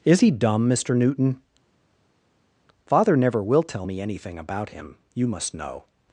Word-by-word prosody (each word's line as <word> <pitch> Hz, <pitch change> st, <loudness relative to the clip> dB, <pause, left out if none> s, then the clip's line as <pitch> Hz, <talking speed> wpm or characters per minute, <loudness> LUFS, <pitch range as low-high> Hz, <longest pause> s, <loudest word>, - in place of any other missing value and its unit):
"Is 165 Hz, +4 st, +6 dB
he 235 Hz, -3 st, +7 dB
dumb, 115 Hz, -, +1 dB
Mister 125 Hz, +1 st, +1 dB
Newton? 130 Hz, +1 st, +1 dB, 1.5 s
Father 205 Hz, -6 st, +4 dB
never 125 Hz, -4 st, +2 dB
will 140 Hz, +11 st, +3 dB
tell 115 Hz, -, -10 dB
me 95 Hz, 0 st, -8 dB
anything 100 Hz, -4 st, -9 dB
about 95 Hz, +6 st, -8 dB
him. -, -, -17 dB, 0.2 s
You 125 Hz, 0 st, -1 dB
must 115 Hz, -, -5 dB
know." -, -, -11 dB
120 Hz, 155 wpm, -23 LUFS, 105-135 Hz, 1.5 s, he